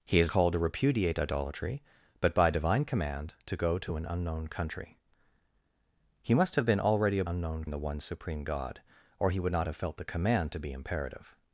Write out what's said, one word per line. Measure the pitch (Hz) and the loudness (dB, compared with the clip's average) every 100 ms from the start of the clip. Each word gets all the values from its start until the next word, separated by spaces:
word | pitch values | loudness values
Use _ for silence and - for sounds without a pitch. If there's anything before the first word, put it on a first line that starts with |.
He | - 87 | 4 4
is | 85 | 4
called | 98 87 | 4 4
to | 85 | 4
repudiate | 82 - 139 123 87 80 | -2 2 0 2 0 0
idolatry, | 73 69 71 - - 139 _ _ _ _ | -2 -2 -4 -4 -6 -6 _ _ _ _
but | 85 | 0
by | 92 85 | 4 4
divine | 78 80 113 | 4 2 2
command | 147 117 76 69 76 - - | 2 -2 -2 -4 -8 -12 -8
to | - | -2
go | 85 90 | 0 0
to | - 80 | -2 -4
an | 80 | -2
unknown | 87 85 80 80 | -2 -2 -2 -6
country. | - 82 - - _ _ _ _ _ _ _ _ _ _ _ _ _ | -4 -4 -6 -12 _ _ _ _ _ _ _ _ _ _ _ _ _
He | - | 2
must | 120 185 - | 4 4 2
have | 117 | 2
been | 101 | 2
already | 101 107 104 98 | 4 4 4 2
a | |
unknown | 87 87 85 80 | 0 -2 -2 -4
in | 78 | -4
the | 73 | -4
One | 73 73 | -4 -4
Supreme | - 85 - 78 | -4 -6 -6 -6
God, | 71 71 64 - _ - _ _ | -4 -4 -4 -10 _ -20 _ _
or | 95 | 0
he | 90 | 2
would | 90 | 0
not | 85 80 | 0 0
have | |
felt | 80 82 - | -4 -6 -6
the | |
command | - 82 98 113 78 | -6 -2 2 2 0
to | 82 | -4
be | 73 | -6
imperative. | 67 - 85 67 - - _ _ | -8 -4 -4 -4 -8 -18 _ _